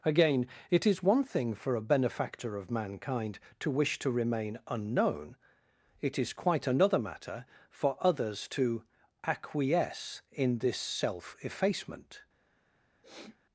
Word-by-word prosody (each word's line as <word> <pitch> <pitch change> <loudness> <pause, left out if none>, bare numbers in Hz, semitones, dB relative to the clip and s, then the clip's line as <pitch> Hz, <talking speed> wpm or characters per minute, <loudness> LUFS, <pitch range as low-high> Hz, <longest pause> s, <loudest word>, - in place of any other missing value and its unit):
Again, 155 -5 +5 0.2
it 175 +4 +5
is 190 -3 +3
one 215 +9 +6
thing 120 - -1
for 120 +5 -2
a 115 - -1
benefactor 120 -2 0
of 100 +1 -9
mankind 110 0 -3 0.2
to - - -1
wish 145 +1 +2
to 140 - 0
remain 115 -3 -1
unknown, 105 -9 -1 0.6
it - - -2
is - - 0
quite 175 -4 +1
another 185 +10 +5
matter 110 -6 -7 0.2
for 140 -1 0
others 115 - +1
to 120 -4 0 0.4
acquiesce 150 +4 -1
in 125 -5 +1
this 120 -5 +1
self - - -3
effacement. 205 - -3
125 Hz, 125 wpm, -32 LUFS, 110-155 Hz, 0.6 s, one